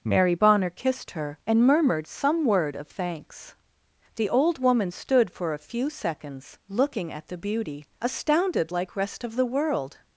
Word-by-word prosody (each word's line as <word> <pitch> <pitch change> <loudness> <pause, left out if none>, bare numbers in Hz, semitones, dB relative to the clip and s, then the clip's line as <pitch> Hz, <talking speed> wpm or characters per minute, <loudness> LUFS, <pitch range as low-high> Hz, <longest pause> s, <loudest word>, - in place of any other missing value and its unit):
Mary 180 -2 +3
Bonner 205 -1 +5
kissed 260 +9 -3
her, 150 -2 -6
and 225 +2 +4
murmured 265 - +4
some 305 +3 0
word 180 - +2
of 145 - -9
thanks. 175 -4 -8 0.6
The 220 -3 -1
old 300 +5 +2
woman 245 -7 +3
stood 240 +3 +2
for 170 -3 -4
a - - -5
few 240 - -4
seconds, 150 - -7
looking 215 - -1
at 150 0 -11
the 180 - -8
beauty, 185 -7 -5 0.2
astounded 300 - +1
like 180 +2 -4
rest 200 +5 -4
of 230 -1 -6
the 255 0 +2
world. 260 - -2
205 Hz, 165 wpm, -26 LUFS, 165-255 Hz, 0.6 s, Bonner